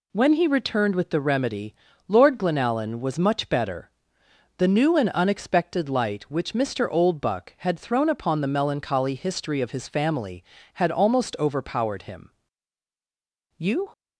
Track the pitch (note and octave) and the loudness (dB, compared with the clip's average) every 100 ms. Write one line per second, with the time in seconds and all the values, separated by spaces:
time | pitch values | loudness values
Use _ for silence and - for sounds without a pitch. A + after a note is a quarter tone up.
0 | _ F#3+ C4+ D4+ E4+ C4+ - A3 G#3 F3+ | _ 2 4 4 4 2 0 0 2 0
1 | F3 D#3+ C#3 C#3 B2 G#2 G#2+ _ _ _ | 0 0 0 0 0 -4 -8 _ _ _
2 | - G#3+ C#4+ B3 F#3 D3 B2 A2+ A2 A#2 | 2 6 6 4 -2 2 0 0 -4 -4
3 | C3 C#3 F#3 A3 - C3+ G#2+ E2+ - _ | -4 0 0 0 -2 -2 -2 -6 -12 _
4 | _ _ _ _ _ - F#3 G3+ C#4+ E4+ | _ _ _ _ _ 0 2 4 4 4
5 | G#3+ - F#3 G3+ - F3+ E3+ F#3 C#3+ C3 | 2 2 0 -2 0 0 0 -6 -2 -2
6 | A2+ G#2 - D#3 - A3 C#4 - A#3+ E3 | -2 -4 -6 -6 -4 -4 -4 -2 -2 2
7 | F3 D#3 A#2+ F#2 - _ F3+ F3 - B3 | 2 0 -4 -4 -10 _ -4 -4 -2 0
8 | D#4 C#4 F3+ D#3 C#3 C#3+ C#3+ C#3+ - C3+ | 0 -2 -2 0 0 0 0 -2 -2 -2
9 | C3 C3+ F#3 - - C#3+ A#2+ C3 - D3+ | 0 -4 -6 -6 -4 -2 -2 -6 -6 -2
10 | D#3 D3+ G2+ F2+ _ - - - E3+ C3+ | 0 -2 -6 -12 _ -20 -20 -2 0 2
11 | G#3 B3+ - - D3 C#3 - C3 A2+ G2 | 2 2 -2 -2 -2 -2 -4 -2 -2 -4
12 | - F2+ E2 _ _ _ _ _ _ _ | -10 -16 -18 _ _ _ _ _ _ _
13 | _ _ _ _ _ _ E3 C#4 G4 _ | _ _ _ _ _ _ -2 -2 -4 _
14 | _ | _